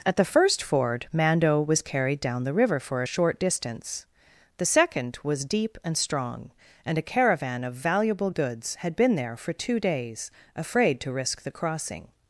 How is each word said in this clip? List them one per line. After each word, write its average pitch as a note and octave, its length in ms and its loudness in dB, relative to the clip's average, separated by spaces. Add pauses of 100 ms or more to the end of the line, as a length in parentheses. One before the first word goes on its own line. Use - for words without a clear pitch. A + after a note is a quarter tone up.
At F#3 100 2
the G3 100 6
first - 380 4
ford A#2+ 500 -2
Mando D#3+ 480 4
was D#3 200 2
carried C#3 380 -2
down B2 240 -2
the C3+ 100 -2
river G3 260 2
for B2+ 240 -4
a B2+ 40 0
short E3+ 360 0
distance. - 680 -4 (520)
The F3+ 80 -2
second C#3 580 2
was C#3+ 200 -2
deep G#3+ 400 -2
and D#3+ 140 -2
strong, A#2+ 540 -4 (340)
and D#3+ 120 0
a D#3+ 40 0
caravan D3 640 2
of B2 100 -6
valuable G3 560 0
goods B2 480 -4
had E3+ 200 -4
been A#3+ 200 4
there A#2+ 200 -4
for - 160 -8
two A#3 280 -2
days, B2+ 500 -4 (240)
afraid E3 460 2
to C3+ 120 -4
risk B2+ 300 -4
the C#3 80 -6
crossing. D#3 580 -6 (220)